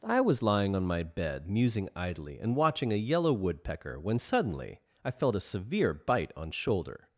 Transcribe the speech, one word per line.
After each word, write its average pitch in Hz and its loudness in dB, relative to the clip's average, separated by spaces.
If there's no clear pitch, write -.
I 226 2
was 202 4
lying 101 4
on 95 2
my 87 2
bed 80 -4
musing 107 2
idly 82 -6
and 117 -2
watching 151 0
a 104 2
yellow 147 2
woodpecker 80 -4
when 101 0
suddenly 92 -2
I 123 -2
felt 127 0
a 95 0
severe 113 -2
bite 85 0
on 80 -8
shoulder. - -4